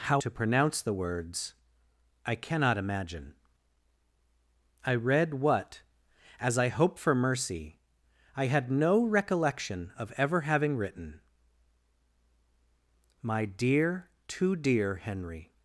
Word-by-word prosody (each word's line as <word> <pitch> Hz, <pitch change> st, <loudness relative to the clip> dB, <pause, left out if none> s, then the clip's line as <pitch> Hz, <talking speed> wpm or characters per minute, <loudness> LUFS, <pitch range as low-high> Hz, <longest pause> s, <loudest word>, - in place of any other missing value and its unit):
How 140 Hz, -1 st, +3 dB
to 125 Hz, -3 st, -3 dB
pronounce 130 Hz, +8 st, +2 dB
the 110 Hz, -, -2 dB
words, 85 Hz, -5 st, -5 dB, 0.7 s
I -, -, -1 dB
cannot 135 Hz, -9 st, +1 dB
imagine. 90 Hz, -7 st, -6 dB, 1.5 s
I 130 Hz, -, +2 dB
read 140 Hz, +6 st, +2 dB
what, 145 Hz, +2 st, 0 dB, 0.6 s
as 125 Hz, +1 st, 0 dB
I 125 Hz, -1 st, +3 dB
hope 170 Hz, +7 st, +2 dB
for 155 Hz, -5 st, +3 dB
mercy, 125 Hz, -, -2 dB, 0.6 s
I 135 Hz, 0 st, 0 dB
had 130 Hz, -1 st, +1 dB
no 165 Hz, -, +4 dB
recollection 160 Hz, -, 0 dB
of 115 Hz, -3 st, -9 dB
ever 170 Hz, +6 st, +2 dB
having 150 Hz, -2 st, +1 dB
written 85 Hz, -7 st, -8 dB, 2.0 s
'My 110 Hz, -1 st, -1 dB
dear, 145 Hz, -, +1 dB, 0.2 s
too 185 Hz, +1 st, 0 dB
dear 120 Hz, -, +1 dB
Henry. 90 Hz, -4 st, -10 dB
125 Hz, 110 wpm, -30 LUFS, 100-150 Hz, 2.0 s, no